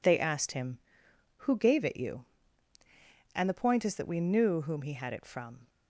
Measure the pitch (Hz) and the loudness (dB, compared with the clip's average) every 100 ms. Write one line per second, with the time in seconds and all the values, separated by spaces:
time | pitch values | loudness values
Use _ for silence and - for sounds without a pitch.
0 | 190 170 160 147 - 135 127 123 _ _ | 4 4 2 -2 -4 -4 -6 -10 _ _
1 | _ _ _ _ - 240 226 294 165 - | _ _ _ _ -2 4 4 4 0 -4
2 | 123 - - _ _ _ _ _ _ _ | -8 -8 -16 _ _ _ _ _ _ _
3 | - _ _ - 185 185 240 240 214 - | -20 _ _ -2 -2 0 2 2 0 -4
4 | - 170 170 214 226 170 151 151 139 131 | -4 -2 2 4 4 2 -2 -6 -6 -8
5 | 127 113 - 127 117 123 117 _ | -8 -8 -10 -12 -12 -16 -20 _